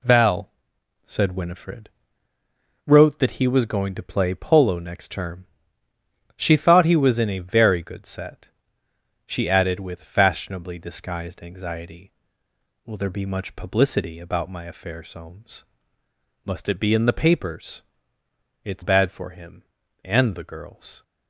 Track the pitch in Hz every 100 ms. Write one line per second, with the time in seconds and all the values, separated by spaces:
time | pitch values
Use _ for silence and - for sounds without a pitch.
0 | 120 120 113 92 92 _ _ _ _ _
1 | _ - 98 92 87 87 - 117 107 _
2 | _ _ _ _ _ _ _ _ - 147
3 | 151 - 127 - 127 131 117 104 98 95
4 | - - 90 95 - 160 117 87 85 87
5 | - - 87 87 92 _ _ _ _ _
6 | _ _ _ _ - 156 - 180 165 170
7 | 135 117 110 95 87 113 110 90 82 92
8 | - - 90 - - _ _ _ _ _
9 | _ _ _ - 90 95 92 92 92 87
10 | - - 95 87 - 95 87 87 87 -
11 | - 87 85 - 87 92 90 82 85 85
12 | 95 _ _ _ _ _ _ _ - 107
13 | 98 95 98 95 - - - 107 135 -
14 | 87 82 85 87 85 92 85 - - 82
15 | 80 85 82 92 113 - _ _ _ _
16 | _ _ _ _ - 90 - 95 104 110
17 | 117 - 160 170 87 80 - - _ _
18 | _ _ _ _ _ _ 104 95 92 95
19 | 95 - 90 87 85 87 _ _ _ _
20 | - 110 123 87 82 80 80 - - -
21 | _ _